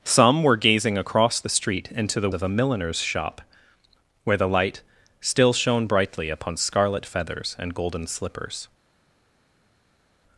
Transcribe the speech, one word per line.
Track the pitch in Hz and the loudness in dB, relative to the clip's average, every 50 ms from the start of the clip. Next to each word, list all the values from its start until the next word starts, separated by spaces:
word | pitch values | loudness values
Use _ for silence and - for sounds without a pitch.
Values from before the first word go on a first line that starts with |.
| _ | _
Some | - - 135 120 120 139 160 160 | 2 6 6 6 6 6 4 4
were | 139 117 | 2 2
gazing | 107 110 110 110 107 107 113 101 | 4 4 2 2 4 2 0 -2
across | 98 92 - - 110 113 117 - - | -2 -4 0 2 2 4 4 0 -4
the | - 110 | -6 -4
street | - - - 117 98 90 - - | -4 -2 -2 -2 -4 -4 -6 -8
into | - 113 110 104 - 117 | -6 -4 -4 -2 -2 0
the | 101 98 92 | 0 0 -2
of | 87 95 | -2 -2
a | 92 | -2
milliner's | 98 110 131 139 127 101 87 82 82 - | 0 0 0 0 0 -2 -4 -4 -4 -4
shop | - - - 92 78 - - - - _ _ _ _ _ _ _ _ _ _ _ _ _ _ _ _ | -6 -4 -4 -4 -4 -4 -8 -10 -20 _ _ _ _ _ _ _ _ _ _ _ _ _ _ _ _
where | 117 101 | 0 2
the | 90 95 92 | 2 2 2
light | 95 90 92 101 - - _ _ _ _ _ _ _ _ | 2 2 2 0 -4 -10 _ _ _ _ _ _ _ _
still | - - - - 127 123 120 | -8 -2 2 4 4 4 4
shone | - - 127 120 117 113 | 2 0 0 0 0 0
brightly | 98 107 95 98 - - - 80 78 | 2 2 2 2 0 -2 -6 -4 -4
upon | 78 - - 90 82 | -6 -6 -6 -8 -4
scarlet | 80 - - - 101 101 101 98 - - | -4 -6 -2 2 2 2 2 0 -4 -6
feathers | - - 92 82 - - - - - - - | -6 -6 -6 -6 -4 -8 -10 -10 -10 -10 -8
and | 90 87 85 | -8 -8 -4
golden | 87 87 87 85 82 82 | -4 -4 -4 -4 -6 -8
slippers. | - - - - 85 _ - - - - - - _ _ _ _ _ _ _ _ _ _ _ _ _ _ _ _ _ _ _ _ _ _ _ _ _ _ _ _ _ _ _ _ _ _ | -8 -8 -8 -8 -8 _ -10 -12 -10 -12 -14 -14 _ _ _ _ _ _ _ _ _ _ _ _ _ _ _ _ _ _ _ _ _ _ _ _ _ _ _ _ _ _ _ _ _ _